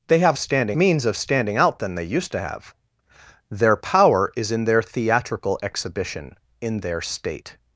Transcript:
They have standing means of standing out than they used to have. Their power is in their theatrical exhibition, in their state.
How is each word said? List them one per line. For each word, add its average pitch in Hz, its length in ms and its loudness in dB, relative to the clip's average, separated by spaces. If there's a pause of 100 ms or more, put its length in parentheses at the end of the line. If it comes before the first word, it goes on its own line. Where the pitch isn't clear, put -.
They 165 100 4
have 165 200 4
standing 123 400 -2
means 160 320 2
of 107 100 0
standing 113 400 -2
out 156 220 2
than 95 180 -6
they 85 80 -4
used 127 280 -6
to 95 80 -4
have. - 340 -10 (760)
Their 107 280 4
power 151 580 4
is 110 160 -4
in 113 140 -2
their 113 160 4
theatrical 113 800 -2
exhibition, 90 760 -8 (240)
in 113 220 -4
their 85 180 -4
state. - 560 -10 (200)